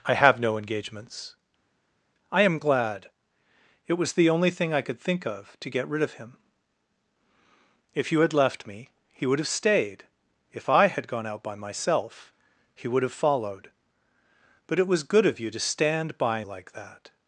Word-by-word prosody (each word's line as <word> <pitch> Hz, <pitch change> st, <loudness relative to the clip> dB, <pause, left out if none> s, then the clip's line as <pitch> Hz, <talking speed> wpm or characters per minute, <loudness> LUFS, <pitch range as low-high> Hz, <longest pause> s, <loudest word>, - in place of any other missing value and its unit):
"I -, -, +3 dB
have 135 Hz, -3 st, +7 dB
no 115 Hz, -2 st, 0 dB
engagements." 105 Hz, +1 st, -9 dB, 1.0 s
"I 190 Hz, -, +6 dB
am 185 Hz, -6 st, +4 dB
glad. 120 Hz, -9 st, -1 dB, 0.8 s
It 170 Hz, -, 0 dB
was 170 Hz, -3 st, -1 dB
the 170 Hz, -2 st, +5 dB
only 175 Hz, +2 st, +3 dB
thing 170 Hz, -3 st, -3 dB
I 140 Hz, -, +2 dB
could 120 Hz, 0 st, -8 dB
think 180 Hz, +4 st, -3 dB
of 100 Hz, -1 st, -9 dB
to 135 Hz, -, -8 dB
get 125 Hz, -1 st, -3 dB
rid 150 Hz, +1 st, -3 dB
of 150 Hz, -, -1 dB
him. 115 Hz, +2 st, -18 dB, 1.6 s
If -, -, -3 dB
you 160 Hz, -, +3 dB
had 165 Hz, -1 st, +4 dB
left 135 Hz, -5 st, +1 dB
me, 105 Hz, +6 st, -16 dB, 0.2 s
he 145 Hz, -, -6 dB
would 135 Hz, +4 st, +1 dB
have 155 Hz, -, -2 dB
stayed; 200 Hz, -, +1 dB, 0.5 s
if -, -, -13 dB
I -, -, +7 dB
had -, -, -6 dB
gone 115 Hz, -2 st, -6 dB
out 105 Hz, 0 st, -9 dB
by 105 Hz, -1 st, -8 dB
myself, 105 Hz, -1 st, -4 dB, 0.4 s
he 120 Hz, -, -8 dB
would 130 Hz, +1 st, +1 dB
have 125 Hz, -, -3 dB
followed. 115 Hz, -11 st, -2 dB, 1.0 s
But 160 Hz, +3 st, -1 dB
it 185 Hz, -, +3 dB
was 175 Hz, -5 st, +1 dB
good 210 Hz, +8 st, +4 dB
of -, -, +1 dB
you 110 Hz, -1 st, -5 dB
to 115 Hz, +1 st, -10 dB
stand 160 Hz, 0 st, 0 dB
by 110 Hz, -2 st, -1 dB
like 95 Hz, -2 st, -15 dB
that." -, -, -17 dB
130 Hz, 180 wpm, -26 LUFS, 110-160 Hz, 1.6 s, have